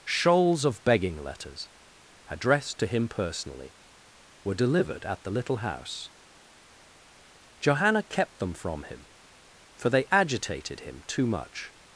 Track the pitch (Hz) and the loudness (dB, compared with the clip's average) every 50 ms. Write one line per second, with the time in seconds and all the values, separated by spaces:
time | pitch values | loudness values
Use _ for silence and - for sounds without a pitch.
0 | - - - - - 175 175 180 180 175 170 151 135 147 120 - - 120 117 101 | -4 -4 -2 2 4 6 6 6 6 4 4 2 2 0 0 2 4 4 6 6
1 | 92 90 82 76 71 69 67 - - 71 69 - - - - - - - - - | 4 0 -4 -6 -8 -10 -10 -10 -12 -14 -12 -14 -16 -16 -18 -20 -20 -20 -20 -20
2 | - - - - - - - - - 123 139 143 135 - - - 113 - 120 117 | -20 -20 -20 -20 -12 -12 -10 -2 4 4 4 4 2 -6 -4 -4 -2 0 0 0
3 | 117 113 - - 98 85 80 - - - 67 65 65 65 - - - - - - | 0 0 -2 -4 -4 -2 -4 -6 -10 -10 -12 -12 -14 -16 -18 -20 -20 -20 -20 -20
4 | - - - - - - - - - 101 95 90 123 120 147 185 190 156 135 - | -20 -20 -20 -20 -20 -20 -20 -8 -6 -6 0 2 2 2 4 2 0 0 -4 -8
5 | - 107 95 - - 95 101 123 - - 135 107 107 104 73 62 67 - - - | -6 -6 -6 -6 -6 -4 -4 -4 -2 -2 -4 -4 -2 -6 -6 -8 -10 -12 -12 -12
6 | - - - - - - - - - - - - - - - - - - - - | -12 -14 -18 -20 -20 -20 -20 -20 -20 -20 -20 -20 -20 -20 -20 -20 -20 -20 -20 -20
7 | - - - - - - - - - - - - - 147 143 147 196 214 214 214 | -20 -20 -20 -20 -20 -20 -20 -20 -20 -20 -14 0 2 2 2 4 4 4 4 2
8 | 202 - - - 185 - - - - 90 80 - - 90 78 73 73 - 65 64 | 0 -2 -2 -2 -2 -2 -2 -6 -6 -6 -4 -6 -6 -6 -6 -6 -8 -10 -14 -16
9 | - - - - - - - - - - - - - - - - - 123 123 131 | -16 -20 -20 -20 -20 -20 -20 -20 -20 -20 -20 -20 -20 -20 -20 -4 0 2 2 2
10 | - - 185 196 190 151 127 107 - - 85 67 - - 69 - - - 64 65 | 4 4 4 4 4 4 0 -4 -4 -6 -8 -8 -8 -10 -12 -10 -12 -14 -14 -14
11 | - - - - 131 117 107 78 60 - - - - - - - - - - | -12 -6 -2 0 0 0 0 -2 -4 -8 -12 -14 -14 -14 -18 -20 -20 -20 -20